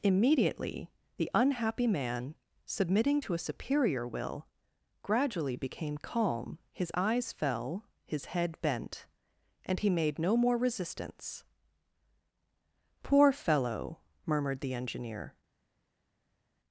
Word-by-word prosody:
Immediately 210 +10 +3 0.3
the - - -1
unhappy 245 -3 +3
man, 130 - -1 0.3
submitting 220 +10 +2
to 205 - -5
a 170 - 0
superior 205 - 0
will, 120 - -6 0.5
gradually 200 - 0
became 150 +3 -5
calm, 160 - -2
his 180 -2 -4
eyes 225 +6 +1
fell, 140 - -3 0.2
his 150 -3 -5
head 170 -2 -2
bent, 140 -7 -3 0.6
and 185 0 -1
he 205 -1 +3
made 160 -4 +1
no 185 +8 +3
more 240 0 +4
resistance. 235 -8 -4 1.6
"Poor 280 0 +8
fellow!" 140 - -1 0.3
murmured 140 -3 0
the 130 -2 -3
engineer. 120 -3 -6
175 Hz, 105 wpm, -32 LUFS, 140-230 Hz, 1.6 s, Poor